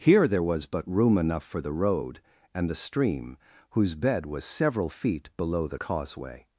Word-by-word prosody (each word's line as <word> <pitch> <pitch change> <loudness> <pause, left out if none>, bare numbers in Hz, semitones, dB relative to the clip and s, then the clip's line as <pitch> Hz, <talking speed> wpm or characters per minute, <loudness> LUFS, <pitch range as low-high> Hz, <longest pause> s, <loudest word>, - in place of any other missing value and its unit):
Here 190 +5 +9
there 100 -4 +2
was 85 -3 0
but - - -5
room 105 +2 +5
enough 80 -2 0
for - - -6
the 75 - -5
road 85 -5 -1 0.3
and 90 -1 0
the 85 - -3
stream, 80 - -1 0.4
whose 100 -6 +3
bed 75 - 0
was 75 -1 -7
several - - +1
feet - - -3
below 85 -1 -1
the - - -7
causeway. 65 -1 -6
85 Hz, 180 wpm, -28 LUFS, 75-100 Hz, 0.4 s, Here